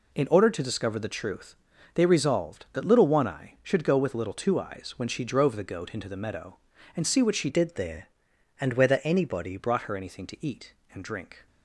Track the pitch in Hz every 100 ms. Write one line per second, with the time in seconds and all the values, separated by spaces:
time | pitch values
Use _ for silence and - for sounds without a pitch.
0 | _ - 139 170 220 - 127 - 120 107
1 | 104 - 110 87 - _ _ _ - -
2 | 175 170 143 113 80 95 - 135 175 240
3 | 160 151 113 76 - _ - 190 151 135
4 | 139 113 104 - - 160 80 - - -
5 | 120 - 120 127 143 107 95 90 87 110
6 | 95 95 107 87 85 - _ _ - -
7 | 160 269 226 196 151 - 170 - 87 80
8 | - _ _ _ _ _ 135 120 131 135
9 | 156 185 151 90 90 95 120 120 - 98
10 | 95 - 95 - 156 107 - _ _ 101
11 | 92 104 82 - _ _